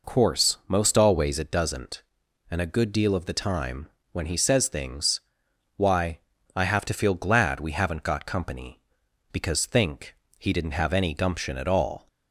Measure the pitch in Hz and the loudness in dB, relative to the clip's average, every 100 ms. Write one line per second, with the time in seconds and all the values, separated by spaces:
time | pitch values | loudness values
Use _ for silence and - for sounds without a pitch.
0 | - 135 104 - - - - 95 107 113 | -2 2 4 4 0 0 0 2 4 6
1 | 107 85 73 71 76 87 82 67 60 - | 6 6 2 -2 -2 -2 -2 -4 -10 -14
2 | _ _ _ _ _ 85 87 117 113 107 | _ _ _ _ _ -4 -2 0 0 2
3 | 107 95 - 85 107 87 64 65 78 _ | 2 2 -2 -4 -2 -2 -2 -6 -12 _
4 | _ 90 80 87 - 135 131 78 65 67 | _ -6 -4 0 2 2 2 -4 -6 -4
5 | - - _ _ _ _ _ - 98 90 | -2 -2 _ _ _ _ _ 0 2 2
6 | 85 80 _ _ _ - 92 104 - - | 0 -6 _ _ _ -2 0 0 -2 0
7 | 104 87 90 117 87 67 78 78 92 80 | 0 0 2 4 4 -2 -6 -2 -4 -2
8 | - 73 - 92 85 64 64 - _ _ | -4 -6 -4 -6 -6 -10 -12 -18 _ _
9 | _ _ _ - - 78 - 123 92 69 | _ _ _ -6 -2 -2 0 0 0 -4
10 | - _ _ _ 98 90 80 78 76 92 | -16 _ _ _ -2 -2 -2 -2 0 0
11 | 90 76 92 87 - 65 71 92 65 - | -2 -2 -2 -2 -6 -6 0 0 0 -6
12 | _ _ _ | _ _ _